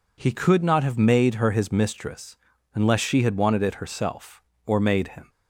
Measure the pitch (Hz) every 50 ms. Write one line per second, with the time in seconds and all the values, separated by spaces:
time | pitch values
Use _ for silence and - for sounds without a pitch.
0 | _ _ _ _ - 131 127 - - 175 185 180 170 170 160 156 139 139 123 113
1 | 110 113 120 123 123 127 113 110 117 110 101 110 101 - 101 101 107 104 - -
2 | - - - - - - - _ _ _ _ _ _ _ _ 107 107 110 117 107
3 | - - - 135 120 120 101 95 101 107 107 101 101 98 - - 101 - - -
4 | 107 90 - - - - - - _ _ _ _ _ - 107 104 104 104 101 98
5 | 92 - - - - _ _ _ _